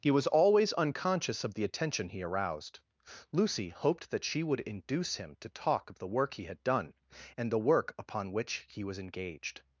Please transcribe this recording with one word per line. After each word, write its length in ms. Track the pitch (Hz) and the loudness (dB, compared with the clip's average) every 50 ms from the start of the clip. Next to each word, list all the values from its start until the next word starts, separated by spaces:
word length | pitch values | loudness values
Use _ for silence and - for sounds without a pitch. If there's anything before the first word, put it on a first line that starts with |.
| - | 4
He 60 | 147 | 4
was 160 | 135 143 139 | 4 4 4
always 480 | - - 156 175 202 208 208 220 196 - | 4 6 8 8 8 8 6 6 4 2
unconscious 680 | - 160 147 139 - - 185 185 170 - - 113 - - | 0 0 0 0 0 0 0 0 2 0 -2 -2 -2 -4
of 100 | 117 - | -4 -2
the 100 | 107 104 | -2 -2
attention 460 | 95 - - 160 156 - - 98 87 | -2 0 -2 -2 -2 -2 -4 -4 -6
he 140 | 92 92 90 | -6 -6 -4
aroused. 560 | 85 92 98 98 90 80 76 - - - - _ _ _ _ _ - - - - _ | -2 -2 0 0 -2 -4 -6 -8 -14 -16 -18 _ _ _ _ _ -20 -20 -20 -14 _
Lucy 380 | - 165 214 208 - - 98 85 | 2 2 2 2 0 -4 -4 -6
hoped 400 | - - - 143 180 - - _ | -8 0 2 2 2 2 -4 _
that 140 | - 110 - | -4 -2 -2
she 180 | - - 151 | -2 -2 -2
would 200 | 165 156 139 - | 0 0 0 0
induce 560 | - - 107 95 - - 131 170 180 - - | -2 -8 -8 -10 -4 -4 -2 -2 -2 -4 -6
him 200 | - 95 76 73 _ | -6 -8 -12 -12 _
to 80 | - 110 | -16 -14
talk 420 | _ - - 160 139 - - - | _ -2 0 2 2 2 0 -8
of 80 | 92 _ | -12 _
the 100 | 95 90 | -8 -2
work 240 | 101 127 135 - - | 0 0 0 0 -2
he 120 | - 92 | -10 -10
had 180 | 80 - _ _ | -10 -10 _ _
done, 320 | 127 131 123 90 - - _ _ _ - - - - - | 2 2 2 0 -4 -12 _ _ _ -20 -20 -20 -14 -8
and 140 | - 117 117 | -4 -2 2
the 80 | 117 110 | 2 4
work 340 | 107 127 160 135 - - - - | 4 6 4 4 4 0 -10 -12
upon 320 | - - - 110 98 95 | -12 -8 -6 -6 -6 -2
which 340 | 92 107 120 - - - - _ | -2 -4 -2 -2 -6 -8 -8 _
he 120 | - 107 101 | -10 -6 -6
was 140 | 98 95 | -6 -6
engaged. 640 | 98 95 92 - 90 92 90 80 69 - - - - _ _ _ _ | -6 -10 -8 -8 -6 -6 -6 -8 -8 -10 -12 -12 -12 _ _ _ _